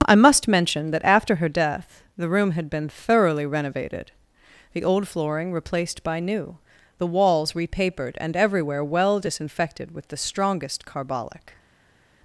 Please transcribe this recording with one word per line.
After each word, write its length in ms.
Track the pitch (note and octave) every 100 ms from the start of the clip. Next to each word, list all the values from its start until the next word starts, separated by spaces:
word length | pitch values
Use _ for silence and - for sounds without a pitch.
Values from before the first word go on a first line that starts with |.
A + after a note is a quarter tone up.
| -
"I 80 |
must 320 | G#3 C4+ C#4 -
mention 420 | F#3 E3+ D3+ D#3
that 140 | D#3
after 300 | - G3+ -
her 140 | F3+ E3
death, 360 | D#3+ D#3 C#3+ - - _ -
the 120 | E3+
room 240 | G3 G3
had 160 | E3 D3+
been 180 | D#3 D3+
thoroughly 580 | - - A3+ F3+ D3+
renovated, 680 | D3 D3+ C#3+ C3 - F2+ - _ _ _ _ - _
the 140 | E3+
old 240 | F3+ F#3+ G3
flooring 460 | F3 D3+ D3+ F3
replaced 500 | E3+ - F3 E3+ -
by 160 | - D#3+
new, 400 | F3 G#3+ C#3+ E3+ _ _ _ _
the 80 | F3
walls 480 | F3 G3 D#3+ D#3
repapered 600 | E3+ E3+ - F#3 F3 B2+ -
and 180 | D#3+ E3+
everywhere 480 | G#3 G3 D3 C#3+
well 340 | D3 E3+ F#3+ G#3
disinfected 760 | E3+ - D#3 - E3+ - -
with 120 | E3 -
the 80 | D3
strongest 680 | - - G3 F#3 C3+ -
carbolic. 680 | - C#3+ C3+ C3 A2+ - - - _ _ _ _ _ _